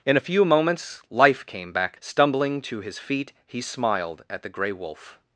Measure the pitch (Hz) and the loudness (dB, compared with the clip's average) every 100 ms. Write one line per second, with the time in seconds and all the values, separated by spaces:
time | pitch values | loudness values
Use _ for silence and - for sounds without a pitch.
0 | - 139 - 190 185 156 160 175 - - | 2 2 2 2 4 4 4 -2 -6 -16
1 | _ 110 139 131 - 98 90 87 92 - | _ 6 6 6 -6 -12 -6 -2 -2 -6
2 | - - 147 135 143 143 - 110 101 - | -4 2 4 4 -2 -2 -6 -8 -8 -12
3 | - 139 139 _ _ 123 123 - 120 98 | -6 -6 -6 _ _ -10 -10 -2 0 0
4 | 85 80 - 98 101 95 98 92 85 78 | -4 -10 -12 -12 -10 -4 -4 -4 -8 -10
5 | - - _ | -18 -20 _